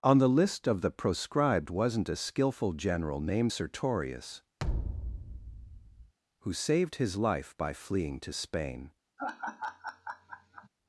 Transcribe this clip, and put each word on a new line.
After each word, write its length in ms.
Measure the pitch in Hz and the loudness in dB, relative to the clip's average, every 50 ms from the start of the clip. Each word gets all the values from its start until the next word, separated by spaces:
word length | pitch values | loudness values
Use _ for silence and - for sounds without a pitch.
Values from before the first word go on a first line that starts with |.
| - | 8
On 140 | 135 135 | 8 8
the 100 | 135 135 | 8 8
list 380 | 127 127 147 185 196 - - - | 8 8 6 4 4 2 -2 0
of 160 | 135 110 90 | 0 0 2
the 80 | 92 92 | 2 0
proscribed 800 | - - - 104 87 - - - - 147 147 139 113 85 73 - | 0 2 0 0 0 0 -4 -2 0 2 4 4 4 2 0 0
wasn't 400 | 87 92 113 123 113 113 90 - | 0 0 0 2 2 0 0 0
a 60 | 78 | -2
skillful 580 | - - - _ - 135 135 131 - 120 98 82 | -4 -4 -4 _ 2 2 2 2 0 -2 -2 -2
general 480 | 73 82 98 87 85 82 76 71 71 | 0 0 0 0 2 0 0 -2 -2
named 320 | 76 87 95 110 120 117 | 0 0 2 2 2 2
Sertorius, 920 | - - - - - - - 131 120 92 71 65 65 60 - - - - _ _ _ _ - - - - - - - - - - - - - - - - - - - - - - - - - - - - - - _ _ _ _ _ _ | 0 -2 -6 -6 -4 -4 -2 0 0 0 -2 -4 -6 -8 -12 -14 -16 -16 _ _ _ _ -2 0 0 0 -2 -4 -6 -6 -8 -8 -8 -8 -12 -12 -14 -14 -14 -16 -16 -16 -18 -18 -20 -20 -20 -20 -20 -20 -20 -20 _ _ _ _ _ _
who 140 | _ 104 87 | _ -4 -4
saved 400 | - - - 151 170 180 156 - | -2 0 2 2 2 2 0 0
his 220 | - 135 101 90 | -2 -2 -2 0
life 380 | 101 110 110 92 71 65 - - - | 0 2 2 0 0 -4 -8 -6 -4
by 160 | 80 76 69 | -4 -4 -4
fleeing 440 | - - - 98 98 85 73 69 65 | -6 -4 0 0 0 0 0 -4 -6
to 120 | - - | -8 -8
Spain. 600 | 73 - - - - 85 78 67 62 64 67 76 _ _ _ _ _ - - - - - - - - - - - - _ - - - _ _ - - - _ _ - - _ _ _ - - - _ _ _ | -8 -8 -8 -4 -4 -4 -4 -4 -6 -8 -12 -14 _ _ _ _ _ -8 -8 -8 -8 -8 -10 -10 -8 -8 -8 -10 -10 _ -14 -14 -14 _ _ -16 -16 -16 _ _ -20 -20 _ _ _ -20 -20 -20 _ _ _